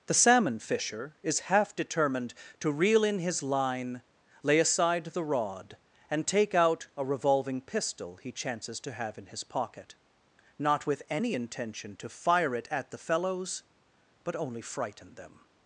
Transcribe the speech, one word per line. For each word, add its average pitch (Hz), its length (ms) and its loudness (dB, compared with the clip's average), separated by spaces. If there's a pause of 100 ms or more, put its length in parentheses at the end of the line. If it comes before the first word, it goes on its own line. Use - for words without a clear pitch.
The 165 60 0
salmon 214 460 6
fisher 120 640 -4
is 160 180 -2
half 202 340 2
determined 131 580 0 (260)
to 156 120 2
reel 208 320 4
in 208 160 0
his 170 240 -2
line, 127 580 -2 (400)
lay 147 180 6
aside 170 460 2
the 165 180 -4
rod, 110 540 -2 (320)
and 151 160 0
take 208 280 2
out 165 340 4 (100)
a 135 80 -2
revolving 135 560 2
pistol 92 560 -6
he 123 140 -10
chances 117 500 -6
to 131 120 -10
have 110 240 -8
in 104 100 -16
his - 160 -12
pocket - 520 -6 (640)
not 147 260 2
with 143 240 0
any 196 260 -2
intention 113 600 -6
to 117 140 -12
fire 170 460 2
it 117 160 -6
at 139 180 -6
the - 80 -12
fellows, 185 680 -4 (600)
but 170 120 -4
only 127 260 -6
frighten 104 520 -8
them. 90 340 -20 (200)